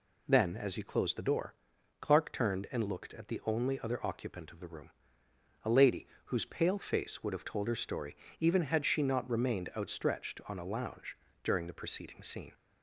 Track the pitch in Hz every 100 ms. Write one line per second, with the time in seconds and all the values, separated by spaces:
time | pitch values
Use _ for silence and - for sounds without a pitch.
0 | _ _ - 131 90 104 104 101 - 123
1 | 90 - 95 143 - _ _ _ _ _
2 | - 151 - - 113 95 98 123 104 92
3 | - - 110 113 - 110 127 135 110 120
4 | 98 - 107 90 80 85 87 80 67 _
5 | _ _ _ _ _ _ 113 120 135 87
6 | - - - 120 - - 170 196 - 92
7 | - - 107 92 - 104 104 117 - 85
8 | 73 - - - 165 180 139 160 - -
9 | 139 131 123 117 127 101 90 110 101 -
10 | 147 - - - - 95 90 113 107 -
11 | - - _ _ - 95 85 - 104 -
12 | 82 - - 107 73 - _ _